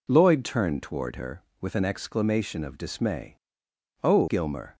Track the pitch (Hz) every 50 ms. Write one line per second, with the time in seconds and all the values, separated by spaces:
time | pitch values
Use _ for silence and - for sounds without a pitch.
0 | _ - 127 151 180 185 165 139 120 - - 123 101 82 73 67 - - 76 71
1 | 65 62 - 69 65 64 65 - _ _ _ _ - 95 - 107 92 95 101 -
2 | - - - 113 107 107 107 110 104 - - 87 78 69 - - 82 - - -
3 | 117 107 87 67 55 52 - _ _ _ _ _ _ _ _ _ _ _ _ _
4 | - 147 196 196 101 78 - 92 82 76 71 64 50 - -